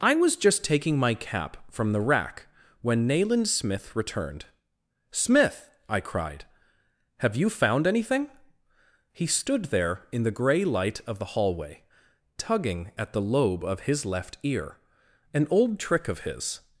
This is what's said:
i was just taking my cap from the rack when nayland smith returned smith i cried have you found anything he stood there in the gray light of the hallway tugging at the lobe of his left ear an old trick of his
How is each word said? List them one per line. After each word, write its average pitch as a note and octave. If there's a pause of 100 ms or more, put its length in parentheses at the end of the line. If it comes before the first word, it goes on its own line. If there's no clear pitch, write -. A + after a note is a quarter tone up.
i B3+
was E4+
just -
taking D3+
my A#2+
cap -
from A2
the G#2
rack A2+ (340)
when A#2
nayland G#3
smith -
returned D#2+ (680)
smith - (180)
i G#2
cried D#2+ (720)
have A2
you F#3+
found B2+
anything A#3 (840)
he E3+
stood B3+
there F#2
in A#2+
the A2
gray C#3
light G#2+
of G#2
the -
hallway E2+ (520)
tugging G#2+
at A2
the G#2+
lobe G2+
of F#2+
his C#3+
left F#2
ear A#2+ (560)
an D3
old G#3+
trick -
of F#2
his - (200)